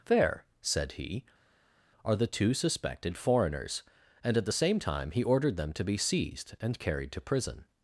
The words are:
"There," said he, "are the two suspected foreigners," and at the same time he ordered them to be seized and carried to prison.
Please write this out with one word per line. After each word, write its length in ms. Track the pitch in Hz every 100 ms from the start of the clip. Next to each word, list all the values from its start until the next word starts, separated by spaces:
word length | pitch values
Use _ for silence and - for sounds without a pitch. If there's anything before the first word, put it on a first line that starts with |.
"There," 400 | - 233 80 - _ _
said 320 | - 80 69
he, 320 | - 67 107 - _ _ _ _ _ _ _
"are 120 | 110 107
the 100 |
two 300 | 113 - 104
suspected 600 | 135 170 - 69 64 85 85
foreigners," 680 | - 123 85 71 50 - - _ _ _
and 140 | 120 117
at 80 |
the 80 | 107
same 280 | - 165 214
time 320 | - 73 69
he 120 | 98
ordered 340 | 123 131 143 85
them 160 | 76
to 120 | -
be 120 | 95 101
seized 580 | - 180 82 - - -
and 180 | 120 120
carried 320 | - 71 69
to 100 | -
prison. 440 | - 135 73 64 - _